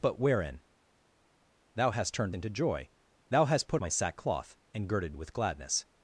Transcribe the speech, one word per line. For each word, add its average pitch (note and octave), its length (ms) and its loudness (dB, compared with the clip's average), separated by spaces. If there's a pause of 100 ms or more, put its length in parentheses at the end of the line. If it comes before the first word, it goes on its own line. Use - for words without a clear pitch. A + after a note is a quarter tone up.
But B2+ 180 0
wherein? G2 420 2 (1120)
Thou B2 160 4
hast G#2+ 220 -2
turned G2 200 0
into F#2 180 -4
joy, G#2 380 -2 (400)
Thou C#3+ 160 6
hast C#3 240 2
put D#3+ 140 0
my F2 80 -2
sackcloth - 680 -2 (160)
and G#2+ 120 -2
girded F2 300 0
with D#2+ 180 -10
gladness. D#2 520 -2 (180)